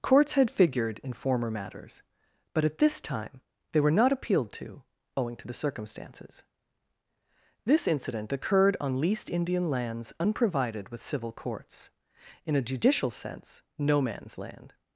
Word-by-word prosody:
Courts 290 Hz, +3 st, +6 dB
had 265 Hz, -5 st, +5 dB
figured 125 Hz, -, +2 dB
in 130 Hz, -2 st, -5 dB
former 120 Hz, -2 st, -1 dB
matters, 100 Hz, -3 st, -9 dB, 0.5 s
but 155 Hz, -, +2 dB
at 155 Hz, 0 st, -1 dB
this 300 Hz, 0 st, +4 dB
time -, -, -6 dB, 0.3 s
they 155 Hz, -, +4 dB
were 150 Hz, 0 st, +4 dB
not 230 Hz, -, +5 dB
appealed 195 Hz, -, +1 dB
to, -, -, -11 dB, 0.3 s
owing 120 Hz, -3 st, -2 dB
to -, -, -14 dB
the 120 Hz, -, -6 dB
circumstances. 120 Hz, -7 st, -7 dB, 1.2 s
This 300 Hz, +8 st, +4 dB
incident 120 Hz, -7 st, -2 dB
occurred 195 Hz, +7 st, +4 dB
on 135 Hz, -2 st, -1 dB
leased 195 Hz, +8 st, 0 dB
Indian 175 Hz, 0 st, 0 dB
lands 115 Hz, -4 st, -4 dB
unprovided 150 Hz, -, 0 dB
with 120 Hz, 0 st, -11 dB
civil 115 Hz, -5 st, -3 dB
courts, -, -, -9 dB, 0.5 s
in 150 Hz, -, 0 dB
a 140 Hz, -, +4 dB
judicial 135 Hz, -, +2 dB
sense, -, -, -10 dB, 0.2 s
"No 145 Hz, -1 st, +3 dB
Man's 120 Hz, -6 st, -5 dB
Land." -, -, -12 dB
145 Hz, 150 wpm, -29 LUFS, 120-190 Hz, 1.2 s, Courts